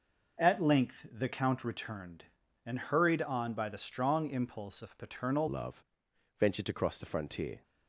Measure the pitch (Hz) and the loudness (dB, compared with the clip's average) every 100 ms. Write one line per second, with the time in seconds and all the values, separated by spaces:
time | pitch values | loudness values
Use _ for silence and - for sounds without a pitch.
0 | _ _ _ - 170 202 156 143 120 - | _ _ _ 4 6 6 6 6 4 -4
1 | - 117 131 - 131 131 120 107 - 104 | -16 -4 -4 0 0 2 -2 -6 -8 -10
2 | 90 82 - _ _ _ 117 123 - 147 | -10 -16 -20 _ _ _ -8 -8 0 4
3 | 170 165 147 127 117 110 107 101 - - | 4 2 0 -2 -2 -2 -4 -6 -10 0
4 | 131 156 151 131 120 - 101 - 110 - | 2 2 0 -2 -4 -4 -10 -12 -16 -14
5 | 110 - 123 143 156 135 - - _ _ | -14 -6 -2 0 0 -2 -6 -10 _ _
6 | _ _ _ _ 104 - 101 - 85 - | _ _ _ _ 2 2 -4 0 -2 -2
7 | - 82 73 - 73 53 _ _ | -4 -4 -4 -4 -6 -8 _ _